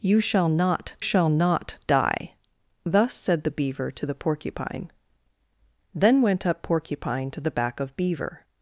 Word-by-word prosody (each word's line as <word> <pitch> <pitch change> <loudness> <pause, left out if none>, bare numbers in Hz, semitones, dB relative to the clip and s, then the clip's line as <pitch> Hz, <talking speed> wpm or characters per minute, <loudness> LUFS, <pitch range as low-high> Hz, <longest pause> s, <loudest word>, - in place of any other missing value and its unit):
"You 205 +1 +4
shall 205 -6 +2
not 175 +2 0
shall 175 -5 +3
not 170 +2 +1
die." - - +1 0.5
Thus 205 +8 +3
said 170 -5 +2
the 155 - -1
Beaver 135 -2 -3
to 130 +2 -7
the 145 -1 -4
Porcupine. 155 -1 -5 1.0
Then 240 +7 +6
went 195 -6 +2
up 170 -2 0
Porcupine 145 -5 -3
to 155 - -8
the 160 +1 -2
back 120 +1 -2
of 135 -1 -5
Beaver. 180 -5 -4
165 Hz, 155 wpm, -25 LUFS, 145-185 Hz, 1.0 s, Then